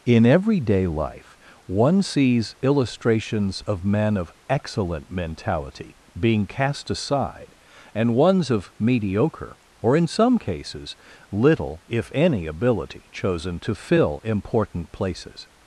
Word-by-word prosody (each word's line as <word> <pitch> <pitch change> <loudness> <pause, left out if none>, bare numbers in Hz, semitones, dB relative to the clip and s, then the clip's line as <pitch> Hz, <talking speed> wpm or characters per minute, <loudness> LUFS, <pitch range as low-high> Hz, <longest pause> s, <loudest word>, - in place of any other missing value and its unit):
In 115 -2 +6
everyday 150 - +4
life 75 -2 -7 0.3
one 115 - +4
sees 125 - +1
illustrations 110 -6 0
of 100 -3 -4
men 105 +1 +1
of 85 -4 -5
excellent 90 - -3
mentality 80 -4 -6 0.2
being 110 -3 +2
cast 135 +7 -3
aside 140 -7 -3 0.4
and 115 +2 +1
ones 175 +2 +4
of 105 -8 -1
mediocre 110 +4 0 0.2
or 120 +8 +4
in 170 0 +3
some 230 +5 +4
cases, 75 - -7 0.4
little, 105 - +2
if 115 -1 -4
any, 135 - +2
ability 100 +9 -2
chosen 90 -1 -4
to - - -4
fill 75 - +1
important 105 - -3
places. - - -7
110 Hz, 120 wpm, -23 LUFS, 95-135 Hz, 0.4 s, In